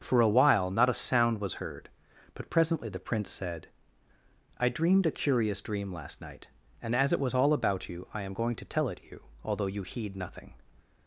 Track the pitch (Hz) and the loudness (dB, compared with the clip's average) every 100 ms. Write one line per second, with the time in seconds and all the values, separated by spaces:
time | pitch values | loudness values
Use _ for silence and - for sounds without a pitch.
0 | - 123 113 110 143 107 92 98 123 110 | 2 4 6 6 6 4 2 2 2 2
1 | - 123 117 110 101 - 87 73 - _ | 0 2 2 2 -2 -4 -8 -8 -14 _
2 | _ - - - - 165 160 - 113 92 | _ -20 -18 -12 -2 0 2 0 -2 -8
3 | - 110 101 - 90 85 - _ _ _ | -2 -2 -2 -6 -6 -6 -12 _ _ _
4 | _ _ _ _ _ _ 123 123 165 190 | _ _ _ _ _ _ -2 2 4 4
5 | 175 - 143 127 107 98 - 104 101 87 | 4 0 2 2 2 -2 -4 -4 -4 -6
6 | 73 - 78 71 - _ _ - 117 120 | -8 -10 -12 -14 -18 _ _ -8 -2 0
7 | 139 165 135 127 143 147 110 95 - 87 | 2 0 0 2 2 2 2 0 -4 -10
8 | - 107 98 95 117 117 - - 131 90 | -8 -8 -6 -4 -2 -4 -4 -2 -2 -4
9 | - - - - - 104 98 101 92 127 | -12 -16 -16 -12 -4 -2 -2 -4 -6 -6
10 | 104 95 87 - - - - - _ _ | -6 -6 -8 -10 -16 -20 -20 -20 _ _